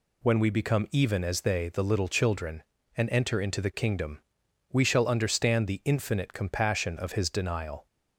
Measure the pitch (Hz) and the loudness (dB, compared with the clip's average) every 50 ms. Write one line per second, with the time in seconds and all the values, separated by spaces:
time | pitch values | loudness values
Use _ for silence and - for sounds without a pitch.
0 | _ _ _ _ - 120 113 110 110 110 104 113 104 - 113 104 107 - - 143 | _ _ _ _ 2 2 4 4 4 2 2 0 0 0 0 0 0 0 0 0
1 | 139 117 104 90 90 87 92 - - 107 95 87 85 85 - - 98 98 110 98 | 2 2 2 0 0 -2 -4 -2 0 0 0 0 -2 -4 -2 -2 0 2 2 0
2 | 95 90 - - 127 117 104 - 87 80 80 80 - _ _ _ _ _ _ - | 0 -2 0 0 0 0 0 -2 -4 -8 -8 -10 -14 _ _ _ _ _ _ -4
3 | 117 113 120 123 120 - 120 101 98 98 - - 92 101 - - - 113 101 87 | -2 0 0 0 0 0 0 0 0 -2 -2 -2 -4 -4 -2 -2 -2 -2 0 -2
4 | 82 76 76 - _ _ _ _ _ _ _ _ _ _ - 127 135 - - 131 | -4 -6 -8 -14 _ _ _ _ _ _ _ _ _ _ 0 2 2 4 4 2
5 | 117 120 120 117 113 110 - - - 117 117 117 110 95 98 - _ 143 143 135 | 4 4 2 2 2 0 0 2 2 2 4 2 2 0 -2 -2 _ 0 0 0
6 | - - 117 98 87 - - - 104 92 - - 113 107 101 - - 98 85 - | 0 -2 -2 -2 -2 -6 -6 -6 -6 -4 0 0 0 2 2 0 -2 -4 -4 -4
7 | 92 87 - 107 92 85 - 104 92 90 85 82 80 76 71 - _ _ _ _ | -6 -4 -2 -2 -2 0 -2 -2 -2 -2 -4 -4 -6 -8 -10 -12 _ _ _ _
8 | _ _ _ | _ _ _